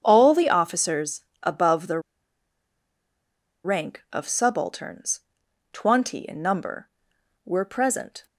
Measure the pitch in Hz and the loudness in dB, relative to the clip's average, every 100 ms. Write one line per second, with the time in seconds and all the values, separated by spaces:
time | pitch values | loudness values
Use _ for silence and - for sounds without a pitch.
0 | - 220 262 311 339 175 170 175 - 151 | 6 8 8 6 2 2 0 -2 -2 -2
1 | 151 - _ _ - 151 175 165 170 165 | -4 -10 _ _ -6 2 2 2 0 -6
2 | - _ _ _ _ _ _ _ _ _ | -6 _ _ _ _ _ _ _ _ _
3 | _ _ _ _ _ _ 185 196 - - | _ _ _ _ _ _ -4 -4 -4 -14
4 | _ - - - 240 220 - - - - | _ -10 -6 0 0 0 -6 -8 -14 -12
5 | - - _ _ _ _ _ - 208 247 | -8 -8 _ _ _ _ _ -2 2 2
6 | 247 120 - 151 175 190 - - - _ | 2 -8 -10 -6 -2 -2 -4 -12 -16 _
7 | _ _ _ _ - 180 196 - 262 - | _ _ _ _ -6 -4 -4 -2 -2 -2
8 | - - _ | -10 -18 _